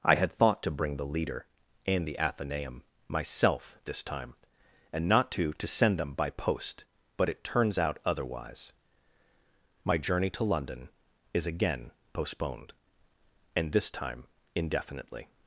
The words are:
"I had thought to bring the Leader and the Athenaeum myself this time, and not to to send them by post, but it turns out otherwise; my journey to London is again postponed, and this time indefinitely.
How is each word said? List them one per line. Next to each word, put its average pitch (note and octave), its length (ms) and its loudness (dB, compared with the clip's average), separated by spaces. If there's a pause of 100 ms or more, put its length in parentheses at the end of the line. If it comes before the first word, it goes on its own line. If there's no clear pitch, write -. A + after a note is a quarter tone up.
"I - 120 8
had E2+ 180 0
thought - 300 6
to F2+ 80 0
bring D2 260 -2
the C#2+ 80 -4
Leader C#2+ 400 -2 (400)
and F#2 220 0
the D#2 120 -6
Athenaeum C#2+ 680 -4 (240)
myself - 760 0
this - 200 -6
time, B1+ 320 -8 (560)
and E2 160 0
not A#2 240 4
to D#2 220 0
to - 140 -4
send G2+ 320 4
them C#2+ 140 -4
by D2 160 0
post, - 540 -4 (340)
but F2+ 120 2
it - 140 -8
turns G#2+ 360 2
out D#2+ 280 2
otherwise; B1+ 680 -4 (1120)
my F2+ 140 2
journey F2+ 320 0
to - 140 -4
London C2+ 460 -2 (440)
is E2+ 120 0
again E2 460 -2 (220)
postponed, C2 600 -6 (840)
and E2 160 0
this - 180 4
time B1+ 360 -8 (280)
indefinitely. D2 760 -4 (180)